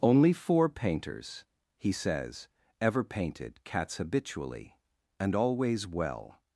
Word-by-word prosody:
Only 140 +9 +9
four 170 -1 +4
painters, 85 - -5 0.3
he - - 0
says, - - -3 0.3
ever 115 +3 +3
painted 90 -8 -7
cats - - -3
habitually 75 - -5 0.4
and 95 0 +1
always 120 -1 +2
well. 85 -7 -5
110 Hz, 110 wpm, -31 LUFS, 85-135 Hz, 0.4 s, Only